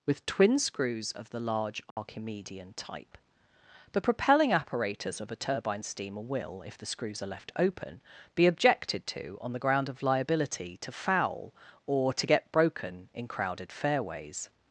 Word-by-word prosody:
With 145 0 0
twin 200 +7 +6
screws 120 - -1
of 110 - -13
the 120 - -7
large 110 0 -2
Archimedean 105 -4 -10
type - - -11 0.8
the 200 - +2
propelling 270 +4 +5
apparatus 120 -10 -1
of 105 +1 -10
a 115 - -7
turbine 110 -6 -2
steamer 100 0 -7
will 110 -7 -6
if - - -13
the - - -14
screws 105 -2 -5
are - - -5
left 95 - -10
open 180 +3 -1 0.3
be 175 - +7
objected 175 -2 +4
to - - -7
on 120 +1 -6
the 125 - -4
ground 135 +1 +2
of 135 0 -10
liability 130 - 0
to - - -9
foul - - 0 0.3
or 130 -2 +2
to - - 0
get 150 - +4
broken 95 - +1
in 120 0 -8
crowded 90 -1 -4
fairways. 135 - -3
120 Hz, 160 wpm, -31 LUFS, 105-145 Hz, 0.8 s, be